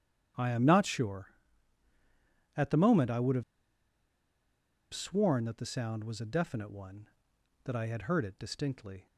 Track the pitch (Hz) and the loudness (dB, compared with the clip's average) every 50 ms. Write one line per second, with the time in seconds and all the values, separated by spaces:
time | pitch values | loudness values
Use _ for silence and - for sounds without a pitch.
0 | _ _ _ _ _ _ _ - 123 123 120 117 123 143 175 202 196 - - - | _ _ _ _ _ _ _ -4 -2 -2 0 4 6 6 6 6 4 2 -2 -2
1 | 123 101 98 95 95 - _ _ _ _ _ _ _ _ _ _ _ _ _ _ | -2 -2 -4 -10 -14 -18 _ _ _ _ _ _ _ _ _ _ _ _ _ _
2 | _ _ _ _ _ _ _ _ _ _ _ - 143 - - 147 180 233 247 170 | _ _ _ _ _ _ _ _ _ _ _ -2 0 2 4 4 6 6 6 6
3 | 127 110 117 120 123 131 131 127 113 _ _ _ _ _ _ _ _ _ _ _ | 4 2 0 0 0 0 0 0 -2 _ _ _ _ _ _ _ _ _ _ _
4 | _ _ _ _ _ _ _ _ _ _ _ _ _ _ _ _ _ _ - - | _ _ _ _ _ _ _ _ _ _ _ _ _ _ _ _ _ _ -12 -12
5 | - - 170 202 208 185 139 120 113 117 113 - 127 - - 135 117 113 113 110 | -10 -4 0 2 4 4 4 2 0 -2 -4 -6 -10 -6 -4 -4 -4 -4 -4 -6
6 | 107 113 113 104 117 107 113 165 170 - - 117 104 104 101 98 95 95 98 104 | -6 -8 -8 -8 -8 -4 -2 -2 -2 -2 -4 -8 -8 -8 -12 -14 -14 -14 -16 -18
7 | 107 _ _ _ _ _ _ _ _ _ _ _ _ - 120 117 113 113 117 113 | -20 _ _ _ _ _ _ _ _ _ _ _ _ -6 -4 -4 -4 -4 -6 -6
8 | - - 180 170 117 95 - _ - - - - 147 139 131 - - 101 95 95 | -4 0 0 0 0 -2 -8 _ -12 -12 -6 -4 -4 -4 -4 -6 -10 -14 -14 -14
9 | - _ _ | -16 _ _